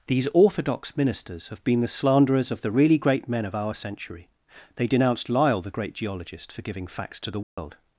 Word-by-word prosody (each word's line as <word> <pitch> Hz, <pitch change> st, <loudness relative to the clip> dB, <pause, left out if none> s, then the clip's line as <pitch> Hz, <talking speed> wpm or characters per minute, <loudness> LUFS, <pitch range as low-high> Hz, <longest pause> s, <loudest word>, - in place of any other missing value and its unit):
These 130 Hz, +1 st, 0 dB
orthodox 180 Hz, -3 st, +3 dB
ministers 110 Hz, -, -3 dB
have 110 Hz, -, -14 dB
been 120 Hz, -1 st, +2 dB
the 120 Hz, -, 0 dB
slanderers 135 Hz, -1 st, +3 dB
of -, -, -5 dB
the 110 Hz, -, -3 dB
really 150 Hz, +7 st, +6 dB
great 135 Hz, -3 st, 0 dB
men 115 Hz, -2 st, -2 dB
of 100 Hz, -, -8 dB
our 105 Hz, 0 st, -3 dB
century. 90 Hz, -5 st, -10 dB, 0.5 s
They 120 Hz, -, -1 dB
denounced 125 Hz, -2 st, +1 dB
Lyell, 130 Hz, -4 st, +3 dB
the 100 Hz, -, -11 dB
great 105 Hz, -1 st, -7 dB
geologist, 95 Hz, -6 st, -9 dB
for -, -, -12 dB
giving 95 Hz, -3 st, -9 dB
facts 85 Hz, -, -9 dB
to -, -, -6 dB
the 105 Hz, -, -7 dB
world. 95 Hz, -6 st, -13 dB
120 Hz, 205 wpm, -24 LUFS, 100-135 Hz, 0.5 s, really